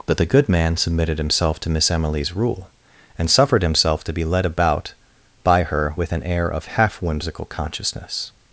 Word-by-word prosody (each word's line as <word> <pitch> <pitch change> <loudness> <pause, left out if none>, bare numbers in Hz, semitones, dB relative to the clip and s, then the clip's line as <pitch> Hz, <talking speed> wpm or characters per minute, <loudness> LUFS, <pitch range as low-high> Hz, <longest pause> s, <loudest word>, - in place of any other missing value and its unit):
But - - 0
the - - +2
good 140 -2 +4
man 85 -2 +2
submitted 80 -2 0
himself 80 +1 +1
to - - -5
Miss 80 +1 +3
Emily's 75 -1 -2
rule, 100 -3 -3 0.5
and 85 0 -2
suffered 130 -2 +6
himself 80 -2 +2
to - - -5
be 80 0 -3
led 90 +3 0
about 85 -3 0 0.5
by 90 0 +5
her 75 -2 -2
with 85 +1 -4
an 80 - -3
air 85 -1 -2
of - - -6
half 110 -2 +1
whimsical 80 -1 -5
consciousness. - - -6
85 Hz, 185 wpm, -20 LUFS, 80-90 Hz, 0.5 s, suffered